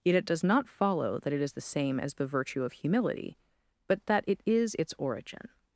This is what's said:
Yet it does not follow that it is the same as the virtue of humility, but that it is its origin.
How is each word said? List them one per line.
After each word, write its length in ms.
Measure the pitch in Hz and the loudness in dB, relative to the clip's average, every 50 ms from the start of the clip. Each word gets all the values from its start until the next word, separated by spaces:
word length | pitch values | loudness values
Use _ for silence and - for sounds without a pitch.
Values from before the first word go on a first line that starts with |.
| _ | _
Yet 120 | 180 175 | 4 4
it 100 | 180 175 | 4 4
does 180 | - 170 165 - | 2 0 2 4
not 240 | 180 214 269 262 | 4 4 4 2
follow 520 | - - - 202 202 185 160 127 104 98 - | -2 -2 0 0 2 2 0 0 -2 -2 -2
that 140 | - 143 143 | -2 -2 -2
it 80 | 143 | 0
is 120 | 143 139 - | -2 -4 -4
the 80 | 147 | -8
same 380 | - - - 151 143 135 131 131 | -10 -6 -4 -2 -2 0 -2 -2
as 160 | - 143 - | -4 -6 -4
the 100 | - 143 | -4 -4
virtue 380 | 131 139 135 135 - - 139 127 | -2 -2 -2 -2 -2 -4 -4 -4
of 100 | 123 - | -4 -6
humility, 640 | - - 147 190 247 226 - - - - - - _ _ _ _ _ _ _ _ _ _ | -4 -2 0 0 2 0 0 -4 -4 -8 -12 -14 _ _ _ _ _ _ _ _ _ _
but 180 | _ 190 196 _ | _ -2 -2 _
that 160 | - 214 202 - | 2 2 2 2
it 140 | - 196 - _ | 0 -4 -2 _
is 300 | 220 226 226 233 220 - - | 0 2 2 2 0 -2 -4
its 140 | 160 - - | -4 -4 -4
origin. 520 | - 139 135 113 - - - - - - 240 _ _ _ _ _ | -6 -4 -4 -4 -6 -8 -14 -16 -16 -18 -20 _ _ _ _ _